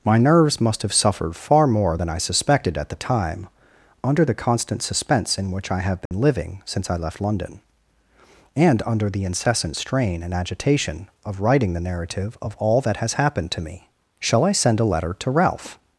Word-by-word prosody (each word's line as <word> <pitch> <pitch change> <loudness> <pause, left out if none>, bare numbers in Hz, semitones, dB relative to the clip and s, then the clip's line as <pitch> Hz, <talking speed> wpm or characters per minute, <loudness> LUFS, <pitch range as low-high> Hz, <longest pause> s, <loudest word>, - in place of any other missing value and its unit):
My 110 +1 +4
nerves 150 +4 +6
must 115 -1 0
have 110 -3 -3
suffered 80 +2 +3
far 150 - +4
more 105 -9 +1
than 85 -1 -3
I 80 0 -5
suspected 90 - +1
at 75 - -6
the - - -8
time, - - -3 0.5
under 145 +6 +3
the - - +1
constant 120 -2 -2
suspense - - 0
in 95 -1 -4
which 95 +1 -7
I 90 -2 -2
have 95 -1 -3
been 95 +5 -7
living 95 - 0
since 95 -2 -5
I 90 - 0
left 80 +1 -7
London, 100 -3 -4 1.0
and 150 - +5
under 110 -3 -1
the 100 0 -4
incessant 105 +6 -1
strain 95 -11 -2
and 90 +1 -7
agitation 95 - -2 0.2
of 100 -2 -8
writing 110 -5 +3
the 85 - -5
narrative 95 +5 -6
of 105 -4 -8
all 110 +4 +3
that 105 -4 -2
has 115 -1 -2
happened 140 - -1
to - - -3
me. 80 - -13 0.3
Shall 170 - +3
I 200 - +3
send 120 - +3
a 115 - +3
letter 85 -3 -1
to 130 - -3
Ralph? - - 0
100 Hz, 195 wpm, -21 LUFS, 90-120 Hz, 1.0 s, nerves